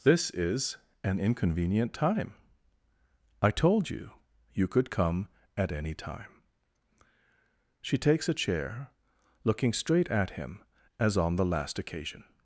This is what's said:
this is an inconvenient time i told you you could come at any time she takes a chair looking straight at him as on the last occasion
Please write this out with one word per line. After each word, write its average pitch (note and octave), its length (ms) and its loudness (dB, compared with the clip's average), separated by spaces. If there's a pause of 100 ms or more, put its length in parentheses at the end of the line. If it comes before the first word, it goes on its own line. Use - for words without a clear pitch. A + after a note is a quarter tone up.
this E3 280 4
is F#2 460 -2 (260)
an F#2+ 160 0
inconvenient G2 720 0
time G3 400 -2 (1080)
i G#2 100 4
told F#3 380 2
you - 240 -10 (380)
you F#2 160 0
could B2+ 220 2
come F2 380 0 (280)
at F2+ 160 0
any D#2 220 -6
time - 480 -12 (1400)
she - 160 -2
takes D3+ 300 2
a E3 60 -2
chair F#2+ 560 -4 (540)
looking A2+ 300 2
straight - 360 2
at G2+ 220 0
him D2+ 320 -10 (360)
as G#2+ 180 2
on E2+ 180 2
the F#2 100 2
last E2 320 -2
occasion - 460 -10 (220)